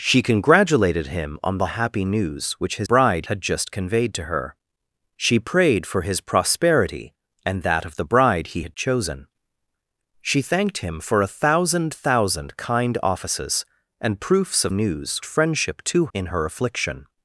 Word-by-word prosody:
She 130 -2 +5
congratulated 125 - +4
him 75 0 -7
on 95 0 -2
the 95 +2 -2
happy 115 -4 -2
news 95 -8 -2
which - - -5
his 105 - -5
bride 115 -5 +3
had 105 -2 -5
just - - -2
conveyed 115 +5 -1
to - - -6
her. - - -5 0.6
She 115 -1 +3
prayed 180 - +2
for 95 - -2
his 95 -3 -2
prosperity - - +2 0.3
and 95 0 -2
that 80 +3 0
of 80 -3 -14
the - - -4
bride 120 -9 +3
he 85 - -7
had 85 0 -14
chosen. 85 - -3 0.9
She 140 - +1
thanked 190 +5 -1
him 85 -4 -7
for 105 +3 +1
a 100 - -3
thousand 165 0 +2
thousand 95 - 0
kind 120 0 -1
offices 95 -2 -1 0.4
and 105 -4 -2
proofs 190 0 +2
of 95 0 -2
news 95 -7 -2
friendship 155 0 0
to 175 -3 +2
in 95 -2 -5
her 90 -3 -3
affliction. 70 -2 -4
105 Hz, 160 wpm, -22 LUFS, 90-130 Hz, 0.9 s, She